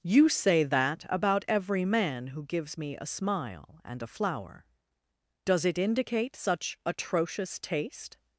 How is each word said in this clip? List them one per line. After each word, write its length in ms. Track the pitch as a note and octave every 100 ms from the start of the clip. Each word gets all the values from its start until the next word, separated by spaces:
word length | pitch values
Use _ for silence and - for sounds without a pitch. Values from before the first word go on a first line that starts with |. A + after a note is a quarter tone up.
"You 260 | E3+ A#3 D#4
say 340 | - G3+ E3
that 420 | C#3+ C3+ C3+ D#3+ -
about 360 | F#3 G3+ G3 -
every 380 | G#3+ F#3 F#3+
man 420 | F#3 A3+ F3+ B2+ C3
who 180 | C#3+
gives 340 | D3 E3+ D3+ -
me 180 | D3 C3+
a 100 | D3+
smile 720 | - G3 F#3+ B2 E2+ - -
and 180 | - A#2+
a 60 | A#2
flower. 580 | - G3+ C3+ F2 - _ _ _ _ _ _ _ _
Does 220 | - F3+ F3
it 120 | E3+
indicate 580 | G3 A3+ B3 A3+ A3 -
such 420 | - F3 - - E3
atrocious 720 | - - F3 E3 - F#3 -
taste?" 560 | - D#3 E3 - - - _